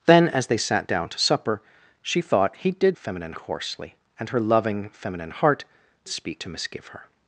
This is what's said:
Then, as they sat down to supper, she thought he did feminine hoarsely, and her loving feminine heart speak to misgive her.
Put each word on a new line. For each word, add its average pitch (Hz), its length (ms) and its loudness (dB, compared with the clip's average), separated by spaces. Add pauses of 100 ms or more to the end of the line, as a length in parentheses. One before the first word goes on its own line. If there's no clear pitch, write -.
Then, 170 200 8
as 131 200 -2
they 117 100 2
sat 104 300 -2
down 110 220 -2
to - 100 -12
supper, 117 420 0 (400)
she - 200 -2
thought 98 360 2
he 190 140 -2
did 190 260 0
feminine 87 460 -10
hoarsely, - 600 -10 (200)
and 117 120 -6
her 123 100 0
loving 107 500 2
feminine 85 420 -10
heart - 340 2 (420)
speak - 340 -10
to - 120 -12
misgive - 400 -12
her. - 200 -20 (180)